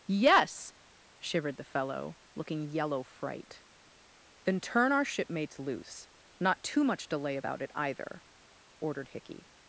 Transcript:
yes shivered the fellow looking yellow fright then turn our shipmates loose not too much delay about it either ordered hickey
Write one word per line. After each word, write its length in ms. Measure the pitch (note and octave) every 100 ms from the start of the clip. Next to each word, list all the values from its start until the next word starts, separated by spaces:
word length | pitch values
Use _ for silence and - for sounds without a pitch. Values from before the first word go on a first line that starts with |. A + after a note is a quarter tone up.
yes 680 | - G3 C4 F#4 - - - - - - - -
shivered 400 | - E3+ D3 C3+
the 60 |
fellow 540 | C#3+ C#3+ C3+ C3+ D3 D#3+ -
looking 360 | - D#3+ D#3 D3+
yellow 340 | D#3 D3+ C#3
fright 600 | C3 - C#3 C3 - - - - - - - - - -
then 140 | - F#3+
turn 320 | - A#3 B3+
our 140 | C#4+
shipmates 540 | C#4 - - E3 D3+ -
loose 480 | C#3 A2 - - - - - -
not 240 | F#3 -
too 200 | - D4
much 240 | C#4 F#3+ -
delay 300 | D3+ C#3+ C#3
about 260 | - C3
it 100 | C3+
either 500 | - C#3+ B2+ - - - - - - - -
ordered 300 | D#3 C#3+ C3
hickey 400 | - - - - -